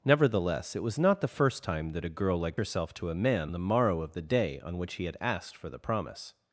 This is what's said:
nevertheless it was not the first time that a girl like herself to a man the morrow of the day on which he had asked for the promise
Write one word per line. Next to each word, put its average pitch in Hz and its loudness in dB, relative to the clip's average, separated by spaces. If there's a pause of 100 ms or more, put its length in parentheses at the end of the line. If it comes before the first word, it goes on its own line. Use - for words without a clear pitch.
nevertheless 110 4
it 87 -2
was 110 -2
not 190 4
the 147 0
first - 0
time 80 -2
that 80 -4
a 87 -2
girl 90 0
like 82 -2
herself 95 -2
to 87 -6
a 80 -2
man 92 0
the 87 -4
morrow 98 2
of 78 -8
the 87 -6
day 80 0
on 87 -6
which 90 -6
he 92 -4
had 82 -6
asked 104 -4
for 85 -12
the 64 -12
promise - -6 (180)